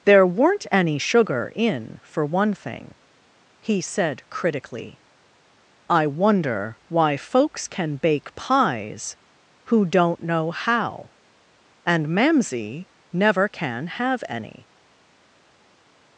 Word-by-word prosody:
"There 200 -2 +9
weren't 300 - +2
any 170 -6 +3
sugar 230 - +2
in, 200 - -2
for 155 - -3
one 195 +7 +1
thing," - - -12 0.7
he 210 -4 -1
said - - -3
critically. - - -6 0.9
"I 160 -3 +4
wonder 145 - 0
why 160 -4 +2
folks 260 - 0
can 155 -6 -5
bake 150 0 -1
pies 265 0 -1 0.5
who 225 -4 +3
don't 170 -1 +2
know 165 -1 -1
how, 230 +6 -2 0.7
and 170 -3 +2
Mamsie 175 - +1 0.2
never 195 +1 +3
can 155 - -6
have 245 +7 -2
any." 115 -3 -11
175 Hz, 105 wpm, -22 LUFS, 150-215 Hz, 0.9 s, There